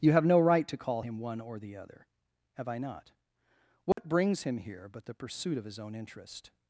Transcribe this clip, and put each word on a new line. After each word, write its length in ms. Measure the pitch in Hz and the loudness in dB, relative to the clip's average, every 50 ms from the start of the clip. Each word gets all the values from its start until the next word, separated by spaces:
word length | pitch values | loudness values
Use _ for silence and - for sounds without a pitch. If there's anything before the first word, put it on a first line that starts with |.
"You 120 | - 151 151 | 8 8 8
have 120 | 165 156 | 8 6
no 140 | 170 180 175 | 8 6 8
right 280 | 165 170 170 165 156 | 8 8 6 4 4
to 100 | - - | -2 -8
call 260 | 131 - 143 120 113 | -6 -4 -4 -4 -4
him 200 | 113 120 113 110 | -4 -6 -8 -8
one 220 | 117 117 113 113 | -6 -6 -8 -8
or 180 | 113 117 117 107 | -8 -10 -12 -10
the 160 | 104 101 101 | -10 -12 -12
other." 300 | 98 92 95 - - - _ _ _ _ _ _ _ _ _ _ | -12 -14 -16 -18 -20 -20 _ _ _ _ _ _ _ _ _ _
"Have 140 | - 123 | -8 -6
I 100 | 120 117 | -6 -4
not? 360 | 120 135 139 107 80 _ - _ _ _ _ _ _ _ _ _ _ _ _ _ _ _ | -4 -6 -8 -8 -12 _ -20 _ _ _ _ _ _ _ _ _ _ _ _ _ _ _
What 220 | - - - - | -2 -2 -2 0
brings 360 | 156 160 175 190 202 202 - - | 0 2 2 4 2 0 0 -2
him 160 | 135 123 | -4 -6
here, 320 | 113 92 110 98 90 95 101 | -4 -8 -10 -14 -14 -16 -16
but 160 | 101 117 - | -16 -16 -14
the 80 | - 117 | -14 -12
pursuit 420 | _ 143 - - - - 180 156 | _ -12 -12 -10 -8 -4 -4 -4
of 80 | 123 101 | -4 -6
his 160 | 107 104 110 | -8 -12 -12
own 160 | 107 107 110 | -12 -10 -10
interest? 560 | 110 110 - - 104 92 - - - - - _ _ _ | -10 -12 -12 -14 -18 -18 -16 -18 -20 -20 -20 _ _ _